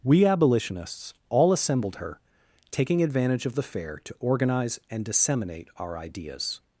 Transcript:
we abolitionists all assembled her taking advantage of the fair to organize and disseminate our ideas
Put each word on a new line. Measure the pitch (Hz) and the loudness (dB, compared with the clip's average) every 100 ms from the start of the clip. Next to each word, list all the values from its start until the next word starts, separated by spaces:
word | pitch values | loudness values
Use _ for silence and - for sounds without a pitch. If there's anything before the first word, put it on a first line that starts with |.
we | 127 165 | 6 6
abolitionists | 196 190 147 117 - 92 80 - - - _ | 6 6 4 4 0 -10 -10 -14 -16 -20 _
all | 120 170 | 4 4
assembled | 185 - 131 104 - | 2 0 0 -2 -6
her | 87 - _ _ _ _ _ | -12 -12 _ _ _ _ _
taking | - 131 175 | -4 0 2
advantage | 165 135 127 127 | 2 2 0 0
of | 135 | -2
the | 139 | -4
fair | - 98 82 76 | -6 -8 -8 -12
to | - - | -14 -6
organize | 123 131 127 127 120 - _ | 0 2 2 0 -2 -6 _
and | 110 | -8
disseminate | 107 - - 135 92 82 - - | -2 0 2 0 -2 -8 -14 -12
our | 87 | -8
ideas | 82 80 98 76 67 - - _ _ | -8 -10 -10 -10 -8 -10 -10 _ _